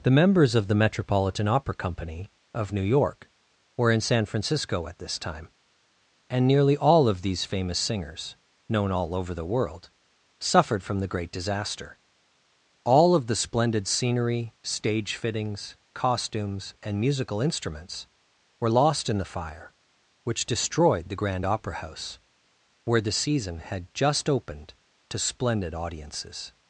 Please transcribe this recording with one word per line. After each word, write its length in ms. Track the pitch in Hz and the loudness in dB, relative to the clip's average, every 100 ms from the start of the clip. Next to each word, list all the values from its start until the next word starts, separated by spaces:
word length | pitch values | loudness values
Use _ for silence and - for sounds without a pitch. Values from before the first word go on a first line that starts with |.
The 180 | 127 135 | 6 6
members 340 | 185 185 139 | 6 6 6
of 120 | 117 95 | 4 4
the 220 | 104 107 | 4 4
Metropolitan 580 | - - 101 95 - 104 | 2 0 2 2 0 2
Opera 280 | 127 - | 2 0
Company, 560 | - 92 85 82 82 98 _ _ | -4 -6 -6 -8 -10 -12 _ _
of 180 | - 101 | -6 -4
New 80 | 101 | -2
York, 480 | 95 139 110 - - _ _ _ _ - | 2 2 2 -4 -20 _ _ _ _ 0
were 140 | 120 | 2
in 100 | 113 | 2
San 240 | - 120 | 2 0
Francisco 640 | 107 113 - 151 - 95 82 | 2 -2 -2 -4 -2 -6 -6
at 100 | - | -12
this 220 | 85 - | -10 -8
time, 300 | 95 80 80 _ _ _ _ _ _ _ _ | -8 -10 -14 _ _ _ _ _ _ _ _
and 200 | 127 127 | 2 4
nearly 280 | 139 139 | 6 4
all 320 | 147 147 165 123 | 4 6 6 6
of 140 | 92 | 2
these 240 | 98 90 | -2 -2
famous 320 | - 98 92 87 | -2 -2 -2 -2
singers, 580 | - 110 76 78 - - _ _ - | -2 -4 -4 -10 -14 -16 _ _ -2
known 240 | 110 98 | 0 2
all 220 | 92 82 | 0 0
over 220 | 92 90 | -2 -4
the 100 | 87 | -6
world, 460 | 82 120 92 85 - _ _ _ _ _ | -2 -2 -2 -6 -18 _ _ _ _ _
suffered 420 | - 220 156 104 | 4 4 4 -2
from 200 | - 101 | -2 -4
the 60 | 95 | -2
great 240 | 92 87 | -4 -6
disaster. 680 | 95 87 101 107 - - - _ _ _ _ _ _ _ _ | -6 -4 -4 -4 -8 -12 -18 _ _ _ _ _ _ _ _
All 300 | - 135 175 | 4 6 6
of 140 | 175 117 | 4 2
the 80 | |
splendid 520 | 110 - 117 117 110 95 | -4 -2 0 2 0 -2
scenery, 680 | - 123 123 120 120 117 _ | -2 0 0 0 -2 -6 _
stage 540 | - - 113 107 104 - | -10 -4 -2 -2 -4 -6
fittings, 600 | 117 110 107 104 - - _ | -4 -4 -4 -6 -12 -18 _
costumes 800 | - 127 120 - 110 104 98 - - | -2 0 0 -2 -4 -4 -6 -10 -14
and 180 | 107 101 | -6 0
musical 400 | 123 139 123 104 | 0 0 -2 -2
instruments 680 | 143 - 92 76 85 - - _ _ _ _ _ | -2 -2 -8 -10 -12 -16 -16 _ _ _ _ _
were 120 | 113 | 2
lost 360 | 117 147 147 - | 4 4 2 -2
in 120 | 104 | -2
the 140 | 90 | -4
fire, 380 | 95 80 - - _ _ _ _ _ | -8 -10 -14 -20 _ _ _ _ _
which 240 | - 117 - | -6 -4 -4
destroyed 640 | 120 - - 170 101 85 | -4 -2 2 4 2 -4
the 120 | 98 | -4
Grand 260 | 101 92 | -2 -2
Opera 340 | 95 107 - 87 | -2 -2 -4 -10
House, 420 | 76 78 - - _ _ _ _ _ _ | -12 -12 -14 -14 _ _ _ _ _ _
where 180 | - 117 | 0 0
the 100 | 107 | 2
season 480 | - 147 147 98 85 | -2 0 -2 -2 -10
had 340 | - 98 87 | -8 -8 -8
just 340 | - 139 147 - | 0 0 2 0
opened 460 | 131 - 73 76 _ _ _ _ | -2 -2 -14 -16 _ _ _ _
to 100 | 101 | -6
splendid 560 | - - 123 110 87 | -6 -2 -2 0 -2
audiences. 800 | 80 85 78 73 - - - - _ | -6 -8 -8 -12 -14 -14 -14 -16 _